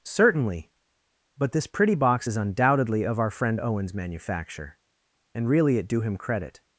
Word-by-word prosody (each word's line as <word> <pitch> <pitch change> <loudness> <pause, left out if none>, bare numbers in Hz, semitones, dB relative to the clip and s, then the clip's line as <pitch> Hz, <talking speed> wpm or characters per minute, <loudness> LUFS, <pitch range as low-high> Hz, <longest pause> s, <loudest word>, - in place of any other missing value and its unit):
Certainly! 135 - +2 0.7
But 140 -3 -1
this 155 - -1
pretty 205 0 +3
box 125 -3 +2
is 115 -2 -3
undoubtedly 110 +2 +2
of 115 +1 -2
our 110 -2 +1
friend 110 +1 -2
Owen's 100 -5 -4
manufacture; 90 -2 -8 0.6
and 115 +1 -3
really 145 -4 +4
it 95 -2 -5
do 115 -1 0
him 110 -3 -3
credit." - - -6
115 Hz, 160 wpm, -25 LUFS, 100-135 Hz, 0.7 s, really